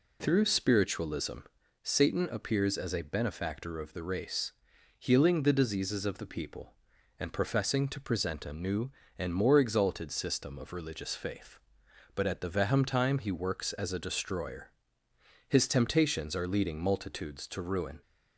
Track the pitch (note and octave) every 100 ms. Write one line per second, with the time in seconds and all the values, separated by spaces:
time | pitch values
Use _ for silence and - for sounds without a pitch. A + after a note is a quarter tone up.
0 | _ _ - F3+ G#3+ - - A#2 F#2+ -
1 | D#2+ D2 - A#1 - _ _ _ - -
2 | - F3 F3+ A2 - G#2 G2 G2 F2+ E2+
3 | D2 G2+ A#2 - E2 D#2 E2+ D#2+ D#2 F2
4 | E2 F2+ - - - _ _ _ _ _
5 | - B2+ E3 F3 C#3+ C#3 B2 G2+ F#2+ G2+
6 | G2+ G2 - - D2 - C2 _ _ _
7 | _ _ E2+ - G2 A2 G2 C#3 C#3 -
8 | - A2+ F2+ D2+ - D2+ F#2 G2+ C3 -
9 | _ - F2+ F2 A2+ D3 A#2 G#2 G2 -
10 | D#2+ - F2 - E2 C#2 - F2+ D#2+ D#2
11 | - - C3+ B2+ - - _ _ _ -
12 | - - F#2+ E2+ F2 F#2+ G2+ C#3 C3+ B2+
13 | B2+ C#3 G#2 F2 F#2 - - - G2+ F2+
14 | F2+ - - F#2 E2 B1+ - _ _ _
15 | _ _ _ - _ C3+ - C3 A#2 D#3+
16 | D3+ - D#2 F2+ F2+ G2+ F#2 D#2 F2+ G2
17 | - - D#2+ C#2 - - F2 F#2+ D2 D2
18 | _ _ _